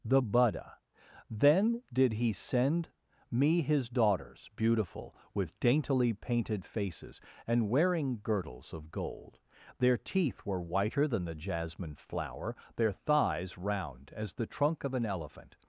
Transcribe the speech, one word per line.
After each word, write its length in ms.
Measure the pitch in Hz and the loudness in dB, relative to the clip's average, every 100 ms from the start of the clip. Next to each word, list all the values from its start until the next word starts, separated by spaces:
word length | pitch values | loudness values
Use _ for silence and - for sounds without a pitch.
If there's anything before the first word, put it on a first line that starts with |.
THE 180 | 110 135 | 4 2
BUDDHA. 580 | 117 117 123 87 - - _ _ - - - | 4 4 4 0 -10 -20 _ _ -20 -20 -10
"Then 540 | 110 143 165 220 233 _ | 4 6 6 2 0 _
did 220 | 127 131 | 2 4
he 180 | 107 117 | 4 0
send 560 | 104 - 123 135 170 165 _ _ _ _ | 0 -2 2 2 0 -4 _ _ _ _
me 300 | 123 143 170 | 2 4 2
his 300 | 135 147 123 | 2 0 0
daughters 600 | 120 110 92 - - - - | 2 2 2 -4 -16 -20 0
beautiful 580 | 110 113 104 - - - - | 2 2 0 -6 -12 -18 -6
with 260 | 101 90 _ | -4 -4 _
daintily 540 | 120 147 - 131 123 | 2 2 2 2 2
painted 500 | 110 - 120 117 107 | 0 -2 -2 0 -4
faces, 560 | - 110 101 - - - - - - | -4 -4 -4 -4 -14 -16 -20 -14 -2
and 240 | 120 104 | 0 2
wearing 520 | 127 185 175 139 113 | 2 2 0 -2 -4
girdles 480 | 113 104 73 62 - | -2 -2 -2 -10 -10
of 200 | 82 78 | -10 -6
gold. 480 | 101 82 55 - - _ - - - | -4 -4 -6 -14 -20 _ -20 -20 0
Their 200 | 127 120 | 2 2
teeth 480 | - 190 160 - 98 | 0 0 0 -2 -4
were 160 | 92 | -4
whiter 440 | 85 92 107 - 147 | -2 0 0 0 0
than 200 | 110 85 | 0 -4
the 100 | 80 | -6
jasmine 600 | 87 85 82 - 82 73 | -4 -4 -4 -6 -10 -10
flower; 600 | - 85 73 65 98 - - - | -6 -6 -4 -6 -8 -8 -12 -2
their 160 | 110 | -2
thighs 640 | - - 147 104 78 92 - | -2 0 2 2 -2 -6 -6
round 540 | 95 101 82 65 67 110 | -4 -4 -6 -10 -14 -8
as 180 | 107 | -8
the 120 | - 113 | -6 -8
trunk 400 | - 147 160 135 | 0 -2 0 -4
of 80 | |
an 100 | 127 | -2
elephant. 540 | 113 95 76 - - - | -2 -4 -6 -12 -20 -20